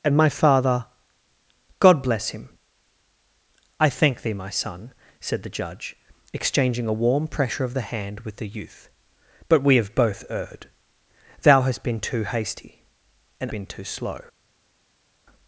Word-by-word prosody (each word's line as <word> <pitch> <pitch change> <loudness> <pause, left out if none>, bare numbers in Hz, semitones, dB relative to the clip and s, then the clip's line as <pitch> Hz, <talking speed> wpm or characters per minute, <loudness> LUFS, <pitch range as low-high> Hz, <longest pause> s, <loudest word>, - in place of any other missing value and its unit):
"And 145 -1 +3
my 155 0 +6
father" 130 -5 +3 0.9
"God 180 -6 +8
bless 120 -6 -1
him!" - - -13 1.2
"I 155 -2 +5
thank 130 0 +1
thee, 110 - -2
my 95 -1 -8
son," 105 +4 -5 0.2
said - - -4
the - - -11
Judge, - - -7 0.4
exchanging 125 -3 0
a 110 0 -2
warm 130 +7 +2
pressure 140 -2 -2
of 125 0 -4
the 130 -4 -2
hand 105 -1 -7
with 110 -3 -11
the 110 - -7
youth; 100 - -13 0.6
"but 160 -4 +5
we 140 -1 +6
have 110 -4 +1
both 115 -5 0
erred: - - -8 0.7
thou 135 -2 +9
hast 130 -1 -2
been 115 -2 -3
too 110 +2 -3
hasty, 110 -1 -6 0.5
and - - -5
been 100 -3 -8
too - - -12
slow. - - -6
125 Hz, 145 wpm, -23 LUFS, 110-135 Hz, 1.2 s, thou